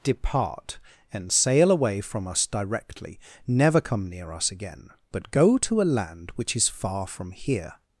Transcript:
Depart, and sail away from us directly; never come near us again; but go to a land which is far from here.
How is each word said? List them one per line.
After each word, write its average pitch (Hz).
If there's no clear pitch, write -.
Depart, -
and 90
sail 151
away 117
from 98
us 90
directly; 101
never 147
come 98
near 90
us 82
again; 92
but -
go 196
to 220
a -
land 87
which -
is 117
far 95
from 92
here. 95